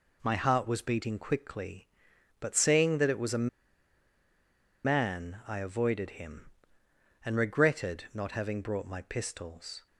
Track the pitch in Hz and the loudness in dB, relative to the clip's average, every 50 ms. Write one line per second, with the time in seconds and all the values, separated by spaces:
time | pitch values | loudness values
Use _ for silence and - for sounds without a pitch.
0 | _ _ _ _ - 113 110 95 - 131 127 127 101 113 117 113 - - 120 113 | _ _ _ _ 0 0 0 4 4 4 4 4 4 2 -2 0 0 0 0 0
1 | - 120 107 101 - - 147 131 - - - 110 92 92 92 95 - _ _ _ | 0 -2 -4 -4 0 0 -2 -2 -2 -8 -8 -8 -8 -8 -10 -14 -18 _ _ _
2 | _ _ _ _ _ _ _ _ - 113 - - - 151 151 156 160 165 160 147 | _ _ _ _ _ _ _ _ -8 -2 0 2 4 6 6 6 6 4 4 4
3 | 147 139 131 110 117 110 117 117 117 123 _ _ _ _ _ _ _ _ _ _ | 2 2 2 0 0 0 0 0 0 0 _ _ _ _ _ _ _ _ _ _
4 | _ _ _ _ _ _ _ _ _ _ _ _ _ _ _ _ - 135 143 143 | _ _ _ _ _ _ _ _ _ _ _ _ _ _ _ _ 0 2 4 4
5 | 123 101 92 87 87 87 92 107 - - 107 101 98 92 92 117 120 120 113 104 | 2 2 -2 -4 -8 -10 -12 -12 -10 -8 -6 -6 -6 -4 -2 0 0 2 0 0
6 | 98 90 - - 87 78 73 - - - - _ _ _ - _ _ _ _ _ | -4 -8 -8 -12 -12 -12 -12 -14 -16 -20 -20 _ _ _ -20 _ _ _ _ _
7 | _ _ _ _ - 117 113 113 117 104 - 143 151 156 143 - - 90 87 85 | _ _ _ _ -6 -2 0 2 0 2 4 4 4 4 4 0 -6 -6 -6 -6
8 | - - - 107 101 95 - 117 104 104 104 104 98 110 104 98 92 92 92 92 | -10 -12 -8 -6 -6 -4 -2 -4 -2 -2 -4 -4 -4 -2 -4 -4 -4 -6 -8 -10
9 | - _ - 123 110 - - - 90 82 85 85 - - - - _ _ _ | -8 _ -6 -4 -4 -6 -8 -10 -12 -12 -12 -14 -14 -14 -14 -14 _ _ _